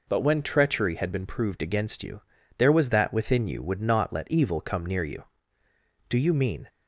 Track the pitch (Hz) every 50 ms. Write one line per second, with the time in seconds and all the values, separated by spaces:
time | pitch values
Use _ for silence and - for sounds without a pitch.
0 | _ _ 101 92 113 143 156 151 147 - - 151 143 143 - - 110 90 82 -
1 | 98 90 95 92 92 - - - 117 104 90 - 82 82 104 104 107 107 - -
2 | - - - 104 _ _ _ _ _ _ _ - 120 139 156 165 147 123 110 107
3 | 98 - - 110 - - 131 120 113 92 64 58 65 85 95 95 110 113 117 110
4 | 92 - - 82 - - - 165 143 98 85 78 - - - 90 85 87 95 92
5 | 85 73 - - - _ _ _ _ _ _ _ _ _ _ _ _ _ _ _
6 | _ _ 123 123 139 170 165 143 135 117 82 67 - - _ _ _